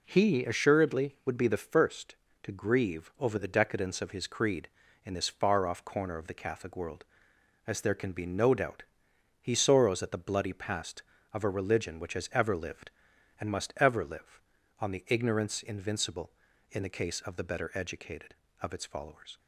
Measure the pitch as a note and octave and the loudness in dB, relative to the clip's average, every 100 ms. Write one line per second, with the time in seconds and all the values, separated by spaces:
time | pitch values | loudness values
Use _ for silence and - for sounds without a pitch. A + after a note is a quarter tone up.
0 | - F#3 G#3+ C3+ B2 - C#3+ D3+ D#3 B2 | 4 4 6 2 0 4 6 8 6 2
1 | C#3 _ - B2+ A#2+ G2+ - E3 C#3 - | -2 _ -4 2 2 2 2 4 4 0
2 | - - _ _ - F#2+ G2 B2+ G#2+ D#2+ | -16 -20 _ _ -12 -8 2 2 2 -2
3 | - _ B2+ G#2 F#2+ G#2+ G#2+ G2 F#2 - | -10 _ -2 -2 0 2 2 0 -4 -4
4 | F#2+ F#2+ - - A2 E2+ - _ _ _ | -6 -6 -8 -2 0 -2 -8 _ _ _
5 | - F2+ - - G2+ G2+ F2+ F2+ - G#2 | -10 -4 -6 0 4 4 2 -4 -6 -6
6 | F#2+ E2 D#2+ F#2 F2 D#2 F2+ F#2 E2 D2+ | -6 -8 -10 -10 -8 -8 -10 -8 -8 -8
7 | - _ _ _ _ _ - G#2 A2 G2 | -20 _ _ _ _ _ -6 -2 -2 -2
8 | G2 F2+ F2 F2+ A#2+ A#2+ D#2+ - - _ | -4 -6 -6 2 4 4 0 -8 -20 _
9 | _ _ _ _ - A#2 - C#3 A2+ F2+ | _ _ _ _ -4 2 6 8 6 2
10 | F#2+ F#2+ F2 G2 F#2+ F2+ - F2+ - - | -4 -8 -2 -2 -2 -6 -6 -8 -8 -16
11 | _ _ _ G#2+ G2+ F#2+ F#2+ A2+ E2+ D#2+ | _ _ _ -4 -2 -2 2 2 2 -10
12 | E2 F#2+ - B2+ A2 F2+ D#2 - - _ | -8 -8 -2 0 0 -2 -4 -10 -18 _
13 | _ _ _ _ G#2+ G2 - - C#3 A2+ | _ _ _ _ -4 -4 -4 4 4 4
14 | D#2 D#2+ - - _ _ _ _ G#2 F#2 | -6 -8 -14 -20 _ _ _ _ -6 -6
15 | - A#2 A#2+ G#2+ G#2+ - - G#2 F#2+ G#2 | -2 0 2 0 -2 -6 -8 -8 -4 -4
16 | - F2 D#2+ _ _ _ _ G#2+ G2 - | -4 -6 -12 _ _ _ _ -8 -8 -4
17 | F2+ - - G2 F2+ E2+ D#2+ F#2+ F2+ - | -6 -6 -10 -10 -6 -6 -4 -6 -8 -10
18 | - D#2 - - _ _ E2+ - - - | -12 -14 -14 -20 _ _ -10 -8 -10 -12
19 | D#2 - - - | -12 -16 -20 -20